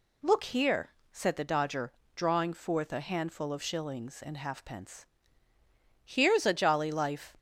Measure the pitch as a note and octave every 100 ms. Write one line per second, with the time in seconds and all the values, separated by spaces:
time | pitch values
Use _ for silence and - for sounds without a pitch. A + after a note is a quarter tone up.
0 | _ _ D4 G#4+ - B3 C#4 C#3 - _
1 | _ - F#3+ D#3 C#3+ D#3 C#3+ C#3 A#2+ _
2 | _ - E3+ E3+ E3+ E3 - D#3+ D3+ C3
3 | D3 F3+ D#3+ - D3 C#3+ - E3 D3+ C3
4 | A#2 - - D3+ C#3+ C3 - A2 F#2 -
5 | - _ _ _ _ _ _ _ _ _
6 | - - D4 A4 A3 F3+ E3+ D3+ D#3 D#3
7 | D3 D3 - -